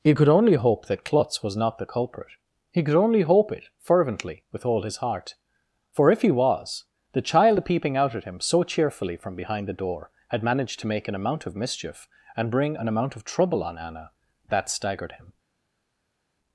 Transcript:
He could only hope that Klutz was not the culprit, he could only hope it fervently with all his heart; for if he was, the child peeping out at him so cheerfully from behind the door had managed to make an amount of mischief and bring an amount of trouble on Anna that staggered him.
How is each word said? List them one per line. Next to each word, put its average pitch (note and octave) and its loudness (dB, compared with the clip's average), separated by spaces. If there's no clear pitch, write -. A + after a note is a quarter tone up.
He D3+ 6
could D3 6
only F#3+ 6
hope A2+ 0
that - -4
Klutz - 0
was G2 -6
not A2 -2
the - -8
culprit, - -8
he F3 0
could D3 0
only A3 4
hope F#3+ 4
it - -10
fervently B2 0
with - -10
all A2+ 0
his G#2+ -8
heart; A#2+ -6
for D3 4
if A3+ 4
he A3 4
was, B2 0
the C3+ -2
child G3+ 4
peeping D#3 -2
out C3+ 0
at G2+ -6
him F#2 -14
so F3 2
cheerfully C3+ -2
from F#2 -10
behind G2+ -6
the F#2+ -6
door F2+ -6
had A2+ -4
managed B2 -2
to A2 -6
make G#2+ -4
an G2+ -6
amount A#2 -4
of F2 -10
mischief - -10
and A2+ -4
bring D3 0
an A#2 -6
amount A2+ -2
of A2+ -16
trouble D#3 0
on E2+ -8
Anna D#2+ -14
that G2+ -2
staggered G2 -6
him. - -20